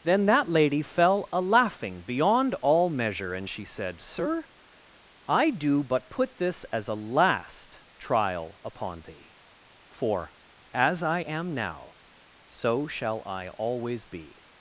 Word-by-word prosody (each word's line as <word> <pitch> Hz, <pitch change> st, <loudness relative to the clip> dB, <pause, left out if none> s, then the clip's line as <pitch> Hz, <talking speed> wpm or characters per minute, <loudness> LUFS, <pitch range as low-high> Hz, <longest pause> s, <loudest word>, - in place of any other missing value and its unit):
Then 190 Hz, +5 st, +4 dB
that 210 Hz, -4 st, +5 dB
lady 150 Hz, -3 st, +4 dB
fell 180 Hz, +6 st, +3 dB
a 180 Hz, -, +1 dB
laughing 195 Hz, -, +3 dB
beyond 200 Hz, -, +2 dB
all 165 Hz, +5 st, +4 dB
measure 105 Hz, -, -2 dB
and 95 Hz, +1 st, -6 dB
she 100 Hz, +2 st, -6 dB
said," 90 Hz, -1 st, -7 dB, 0.2 s
Sir, 325 Hz, +1 st, -2 dB, 0.8 s
I 315 Hz, -, +5 dB
do 145 Hz, -, +1 dB
but 130 Hz, -1 st, -2 dB
put 255 Hz, 0 st, -2 dB
this 180 Hz, -1 st, -2 dB
as 110 Hz, -2 st, -5 dB
a 110 Hz, -, -2 dB
last 105 Hz, +1 st, 0 dB, 0.2 s
trial 85 Hz, -4 st, -1 dB
upon 85 Hz, -3 st, -9 dB
thee, -, -, -21 dB, 0.5 s
for -, -, -3 dB, 0.4 s
as 175 Hz, -1 st, +2 dB
I 160 Hz, +3 st, +1 dB
am 165 Hz, 0 st, -4 dB
now, 115 Hz, -4 st, -6 dB, 0.5 s
so 120 Hz, +5 st, -1 dB
shall 110 Hz, -7 st, -4 dB
I 95 Hz, -1 st, -7 dB
always 120 Hz, +1 st, -5 dB
be." 85 Hz, -4 st, -16 dB
140 Hz, 140 wpm, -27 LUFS, 105-180 Hz, 0.8 s, that